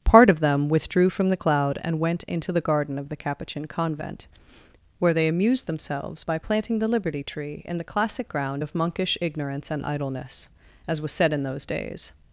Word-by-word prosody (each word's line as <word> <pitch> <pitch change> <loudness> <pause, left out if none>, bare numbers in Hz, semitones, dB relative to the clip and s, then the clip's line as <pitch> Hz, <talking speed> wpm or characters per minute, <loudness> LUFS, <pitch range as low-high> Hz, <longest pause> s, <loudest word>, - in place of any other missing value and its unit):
Part 230 +2 +11
of 175 -5 +6
them 145 -1 +3
withdrew 180 +3 +4
from 190 0 +1
the 190 - +2
cloud 145 -5 +1
and 165 -1 -1
went 165 +1 0
into 170 +2 -2
the 175 -1 +2
garden 150 -3 0
of 140 0 -9
the 150 - -7
Capuchin 145 +1 -6
convent, 155 0 -5 0.7
where 175 -1 +5
they 160 -1 +3
amused 210 +11 +3
themselves 155 +1 -4
by 160 -1 -2
planting 215 +4 -1
the 220 0 +1
Liberty 170 -12 -1
tree 150 0 -8
in 175 0 -5
the 170 - -7
classic 215 +5 -1
ground 140 0 -3
of 150 0 -6
monkish 170 +2 0
ignorance 150 -4 -4
and 150 -2 -4
idleness, 135 -3 -4 0.4
as 160 -2 -2
was 155 - -2
said 165 -5 +4
in 140 -2 -1
those 135 +1 -3
days. - - -5
160 Hz, 195 wpm, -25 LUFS, 145-175 Hz, 0.7 s, Part